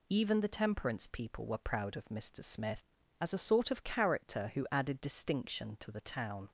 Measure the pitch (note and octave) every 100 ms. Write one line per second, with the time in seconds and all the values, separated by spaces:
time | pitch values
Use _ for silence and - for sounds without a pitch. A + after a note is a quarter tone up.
0 | _ G3+ G#3 A3 G#3 - G#3+ G3+ B2 A2+
1 | - - A2+ - A2+ A2 - A2 G2+ G2+
2 | - G#2+ - - - - A3 - _ _
3 | _ _ E3+ F#3+ - A3+ A#3+ - - -
4 | G3+ D3+ - - G#2 C#3 C3 C#3 C3+ C3+
5 | C#3 - - C#3+ - - A2 G#2+ - A2
6 | - - A2+ G2+ F#2+